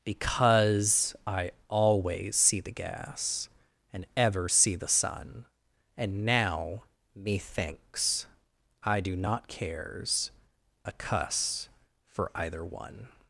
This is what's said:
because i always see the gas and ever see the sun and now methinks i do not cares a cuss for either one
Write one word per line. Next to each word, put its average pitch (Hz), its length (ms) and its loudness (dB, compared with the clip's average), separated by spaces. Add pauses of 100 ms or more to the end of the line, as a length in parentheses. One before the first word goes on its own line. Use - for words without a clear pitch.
because 107 1120 4 (100)
i 95 260 -2 (160)
always 101 680 2
see - 240 4
the - 120 -8
gas - 760 -8 (420)
and 92 140 -8 (100)
ever 98 320 2
see - 280 4
the - 140 -6
sun - 580 -2 (500)
and 101 280 -2
now 98 600 0 (300)
methinks - 1120 -4 (560)
i 104 180 2
do 92 160 -4
not 104 320 -2
cares - 840 -6 (540)
a - 80 -8
cuss - 760 -4 (380)
for - 280 -4
either 82 300 -6
one - 460 -12 (220)